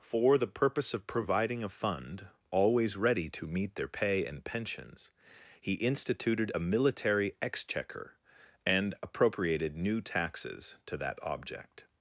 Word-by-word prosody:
For 125 +4 +5
the 120 - +1
purpose 140 -2 +2
of 105 -4 -7
providing 115 +1 0
a 105 - -4
fund 95 - -5 0.2
always 105 +3 +4
ready 100 -7 +2
to 80 - -7
meet 95 +5 -3
their - - -4
pay 100 -2 +1
and 70 -1 -10
pensions, 115 -1 -7 0.5
he 95 - -2
instituted 115 -2 +1
a - - 0
military 105 0 +2
exchequer, - - -3 0.5
and 95 +1 +3
appropriated 80 -2 +1
new 105 +7 -1
taxes 85 -5 -3
to - - -6
that - - -4
object. - - -8
105 Hz, 135 wpm, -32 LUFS, 95-115 Hz, 0.5 s, For